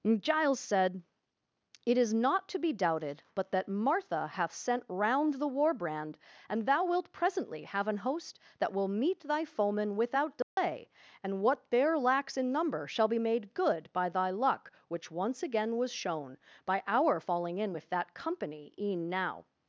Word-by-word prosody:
Giles 305 0 +3
said: 190 -6 +1 0.8
"It 240 +1 +4
is 245 -3 +4
not 265 - +3
to - - -2
be 335 -3 0
doubted 160 -6 -1
but 190 0 -3
that 190 -1 +1
Martha 270 - 0
hath - - -2
sent 245 0 -1
round 255 +11 +2
the 295 +2 -1
war 295 +4 +3
brand, 155 -2 -5 0.3
and 215 +2 -1
thou 285 +7 +4
wilt 355 -1 0
presently 355 - -2
have 200 +1 -2
an 215 -1 0
host 270 - -4 0.2
that - - +1
will 195 0 0
meet 285 - +1
thy 300 0 -1
foemen 210 -6 0
without 270 +5 +1
delay; 355 +8 -2 0.3
and 195 0 -3
what 260 +5 +2
there 295 +7 +4
lacks 270 +1 +2
in 255 -1 +1
number 310 +2 0
shall 220 -1 +3
be 230 0 +2
made 225 -2 0
good 165 - +1
by 180 0 +1
thy 185 +1 +1
luck, 255 +8 +1 0.2
which 170 -1 -7
once 215 - -3
again 225 -6 0
was 245 +1 0
shown 155 - -4 0.3
by 190 +1 +1
our 235 - +4
falling 175 +1 -2
in 210 -3 -1
with 160 -2 -8
that 175 -1 -2
company 155 - -6
e'en 190 -5 -2
now." 180 - -2
225 Hz, 175 wpm, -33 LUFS, 185-280 Hz, 0.8 s, It